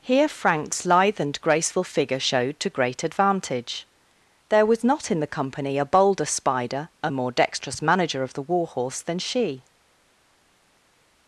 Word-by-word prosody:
Here 265 +4 +4
Frank's 160 - -1
lithe 185 +3 +4
and 145 -3 -3
graceful 160 +3 +2
figure 135 -6 -2
showed 130 +2 0
to 200 - -2
great 125 0 -2
advantage. 165 - -1 0.6
There 215 0 +6
was 230 +1 +2
not 275 0 +1
in 195 - +1
the 150 - -2
company 140 -3 -5
a 145 - +1
bolder 190 +1 +4
spider, 135 +1 -2
a - - -1
more 125 -2 -3
dexterous 130 +2 -1
manager 160 -4 +2
of 130 - -7
the 145 - -7
war 175 +4 -1
horse 130 -5 -5
than 170 +1 -4
she. 185 - -2
155 Hz, 155 wpm, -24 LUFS, 135-190 Hz, 0.6 s, There